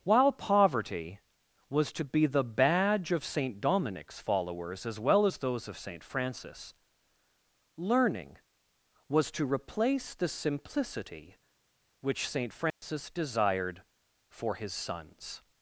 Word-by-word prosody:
While 255 Hz, +7 st, +7 dB
poverty 120 Hz, -, +2 dB, 0.5 s
was 150 Hz, +1 st, +1 dB
to 160 Hz, -, -3 dB
be 155 Hz, +2 st, +3 dB
the 140 Hz, -2 st, +2 dB
badge 175 Hz, -, +3 dB
of 165 Hz, -4 st, +1 dB
Saint 130 Hz, -9 st, -3 dB
Dominic's 180 Hz, -, -1 dB
followers 90 Hz, +1 st, -3 dB
as 115 Hz, -2 st, -6 dB
well 200 Hz, -, +6 dB
as 195 Hz, -, +1 dB
those 125 Hz, -4 st, -3 dB
of 100 Hz, -, -10 dB
Saint 85 Hz, -2 st, -10 dB
Francis, 130 Hz, -1 st, -6 dB, 1.0 s
learning 185 Hz, -, +1 dB, 0.7 s
was 155 Hz, +1 st, +3 dB
to 140 Hz, -3 st, -1 dB
replace 230 Hz, -, 0 dB
the 175 Hz, -, -1 dB
simplicity 155 Hz, -, -4 dB, 0.6 s
which 135 Hz, 0 st, -1 dB
Saint 125 Hz, -6 st, -3 dB
Francis 155 Hz, -2 st, -4 dB
desired 100 Hz, -, 0 dB, 0.5 s
for -, -, -4 dB
his -, -, -7 dB
sons. -, -, -7 dB
140 Hz, 120 wpm, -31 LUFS, 110-180 Hz, 1.0 s, While